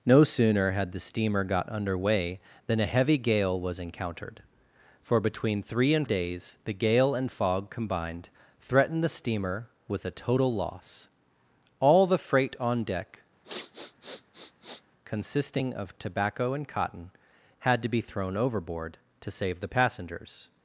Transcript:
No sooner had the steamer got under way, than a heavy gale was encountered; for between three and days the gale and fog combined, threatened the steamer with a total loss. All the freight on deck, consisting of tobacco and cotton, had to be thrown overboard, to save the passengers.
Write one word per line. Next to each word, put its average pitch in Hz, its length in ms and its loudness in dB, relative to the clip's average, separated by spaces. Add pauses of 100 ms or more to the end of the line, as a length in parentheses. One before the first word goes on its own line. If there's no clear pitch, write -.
No 135 180 10
sooner 107 480 4
had 95 220 -2
the 95 60 -8
steamer 107 440 -2
got 92 280 -2
under 101 260 -2
way, 92 420 0 (260)
than 113 140 0
a 107 80 2
heavy 131 320 2
gale 104 400 2
was 90 180 -4
encountered; 87 640 -10 (580)
for - 200 2
between 107 420 0
three 127 320 2
and 156 140 0
days 90 640 -4
the 110 80 -6
gale 117 420 4
and 127 160 -2
fog 98 400 0
combined, 87 580 -6 (300)
threatened 139 420 2
the 165 80 0
steamer 104 600 -4 (180)
with 101 180 -4
a 92 60 -4
total 127 420 0
loss. 87 540 -8 (720)
All 170 260 8
the 175 140 2
freight - 400 0
on 120 240 0
deck, 95 400 -6 (1800)
consisting 131 680 -4
of 101 240 -10
tobacco 104 560 -2
and 143 140 -6
cotton, 87 440 -6 (480)
had 123 220 2
to 113 80 -4
be 113 120 0
thrown 95 340 -6
overboard, 85 600 -4 (240)
to 98 100 -10
save 90 300 -4
the - 80 -8
passengers. - 800 -4 (160)